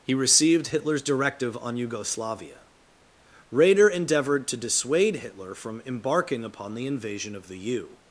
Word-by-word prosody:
He 130 - -2
received 155 +5 +5
Hitler's 155 -1 -2
directive 140 -3 -2
on 120 0 -8
Yugoslavia. 110 -1 -7 0.9
Raeder 205 +3 +6
endeavored 145 -6 -1
to 125 - -3
dissuade 155 - +1
Hitler 95 0 -14
from 115 +2 -12
embarking 130 +1 -3
upon 105 -1 -12
the 120 +4 -8
invasion 110 -6 -7
of 95 -1 -17
the 95 0 -15
U. 120 +6 -7
125 Hz, 140 wpm, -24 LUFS, 110-145 Hz, 0.9 s, Raeder